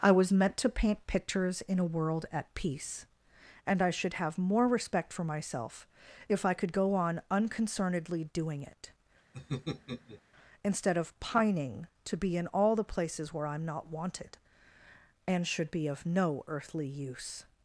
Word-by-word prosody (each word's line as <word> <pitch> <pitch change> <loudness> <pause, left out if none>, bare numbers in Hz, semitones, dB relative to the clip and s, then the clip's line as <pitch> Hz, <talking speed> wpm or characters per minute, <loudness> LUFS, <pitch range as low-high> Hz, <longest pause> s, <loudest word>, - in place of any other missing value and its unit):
I 200 - +11
was 185 0 +7
meant 195 0 +6
to 255 - +4
paint 220 -3 +1
pictures 185 -1 0
in 190 - -1
a 180 - +3
world 160 -1 0
at 150 -3 -4
peace, 150 -6 -4 0.6
and 190 0 +4
I 180 - +5
should 180 +1 -1
have 160 -3 -2
more 205 +7 +5
respect 210 -8 +1
for 180 - -4
myself 150 -1 -5 0.4
if 205 -1 +2
I 185 -2 +4
could 180 -2 -2
go 195 +2 +3
on 170 -3 +2
unconcernedly 185 -6 0
doing 160 -4 -3
it, - - -15 1.7
instead 195 -2 +2
of 165 -1 -2
pining 175 - +1 0.2
to - - -3
be 185 -3 0
in 175 0 -1
all 210 +4 +5
the 220 - +2
places 165 -4 -4
where 150 -2 -3
I'm 150 +2 -4
not 160 0 -6
wanted, 165 +2 -7 0.9
and 180 -1 +2
should 165 -2 -1
be 155 -4 -1
of 140 +4 -6
no 170 -6 +2
earthly 155 0 -5
use. 135 -2 -8
175 Hz, 160 wpm, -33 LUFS, 160-195 Hz, 1.7 s, I